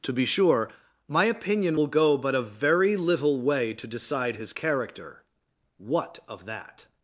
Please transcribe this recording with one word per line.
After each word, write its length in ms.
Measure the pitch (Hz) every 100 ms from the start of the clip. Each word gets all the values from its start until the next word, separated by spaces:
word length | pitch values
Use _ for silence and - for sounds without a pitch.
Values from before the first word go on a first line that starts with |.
To 100 | -
be 120 | 123
sure, 440 | 123 - 185 123 110 - _ _ -
my 180 | 151
opinion 540 | 214 226 - 214 180
will 120 | 156 147
go 300 | 156 156 143
but 180 | 135
a 80 | 131
very 540 | 113 104 143 170 190 202
little 440 | 170 165 147 139
way 320 | 127 143 117
to 120 | 110 117
decide 500 | 117 - 139 123 107
his 160 | 107
character; 720 | - 160 139 110 - 78 - _ _ _ _ _ _
what 420 | 104 160 - - -
of 180 | 101 92
that? 400 | 110 - - - _